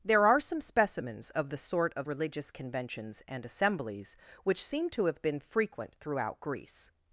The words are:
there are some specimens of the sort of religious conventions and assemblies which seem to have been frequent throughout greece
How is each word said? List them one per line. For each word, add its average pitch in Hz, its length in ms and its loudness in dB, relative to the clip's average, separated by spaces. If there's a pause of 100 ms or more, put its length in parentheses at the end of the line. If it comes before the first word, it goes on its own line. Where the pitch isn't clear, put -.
there 208 220 6
are 240 140 8
some 311 220 -2
specimens 120 680 0
of 143 220 -2
the 147 60 -6
sort 165 360 0
of 139 160 -6
religious 147 460 -4
conventions 123 760 -8
and 127 160 -10
assemblies 117 720 -2 (280)
which 190 200 2
seem 320 280 0
to 190 160 2
have 151 140 0
been 147 200 0
frequent - 580 -2
throughout 135 400 -4
greece - 520 -6 (200)